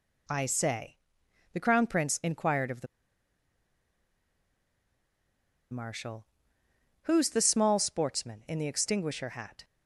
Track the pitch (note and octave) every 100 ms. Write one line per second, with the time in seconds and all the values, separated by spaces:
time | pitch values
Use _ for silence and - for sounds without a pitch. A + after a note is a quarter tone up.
0 | _ _ - C#3+ C3+ - D#3+ A2 - _
1 | _ _ _ _ _ F3+ A#3 A#3 A#3 F3+
2 | D3 - E3+ D#3+ E3+ C#3+ B2+ B2 - _
3 | _ _ _ _ _ _ _ _ _ _
4 | _ _ _ _ _ _ _ _ _ _
5 | _ _ _ _ _ _ _ B2 A2+ A2
6 | A#2+ A2 - _ _ _ _ _ _ _
7 | - E4 C#4 A3+ - A3 G#3+ G#3 - -
8 | D3 - A#2 G#2+ - D#3+ D3 - - G#3
9 | D#3+ - B2+ B2 G#2+ - - _